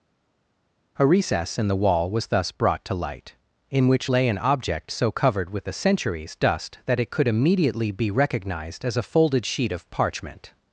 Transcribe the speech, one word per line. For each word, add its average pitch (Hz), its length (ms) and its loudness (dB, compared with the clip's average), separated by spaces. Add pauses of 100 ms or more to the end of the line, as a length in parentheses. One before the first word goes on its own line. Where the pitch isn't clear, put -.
(1000)
A 143 80 6
recess 135 520 2
in 104 100 2
the 98 80 2
wall 92 340 2
was 110 180 -2
thus 95 220 0
brought 90 360 0
to 98 80 -4
light, 76 400 -8 (360)
in 135 160 2
which 131 240 2
lay 127 200 2
an 104 100 0
object 113 520 -2
so 117 200 0
covered 101 400 0
with 101 180 -6
a 92 40 -6
century's 95 640 -2
dust - 500 -2
that 123 140 0
it 117 100 -4
could 135 180 0
immediately 117 640 2
be 101 200 -2
recognized 95 720 -4
as 117 120 -2
a 120 60 0
folded 139 420 2
sheet 113 280 -2
of - 180 -8
parchment. - 640 -4 (180)